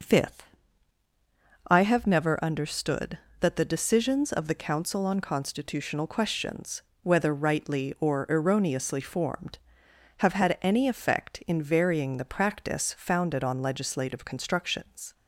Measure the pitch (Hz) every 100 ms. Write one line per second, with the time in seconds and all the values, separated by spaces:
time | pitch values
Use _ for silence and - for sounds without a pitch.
0 | - 226 - - - _ _ _ _ _
1 | _ _ _ _ _ _ - 175 202 240
2 | 208 165 160 156 160 151 151 - - 147
3 | - 165 _ - 175 170 160 165 - 220
4 | 233 269 285 - 156 160 - 151 175 202
5 | 190 196 - 143 139 - 143 147 - 151
6 | 160 - 214 - - - - - _ _
7 | 180 170 156 143 151 151 - 143 135 -
8 | 156 139 - 160 160 208 185 131 - 139
9 | - 180 156 - - - _ _ _ -
10 | - - 214 196 180 - 185 220 269 -
11 | - - - - - 165 143 160 180 160
12 | 135 131 127 - 202 - - 143 - -
13 | - 175 175 139 131 131 135 135 135 -
14 | 131 120 - 131 - 175 - - - -
15 | - _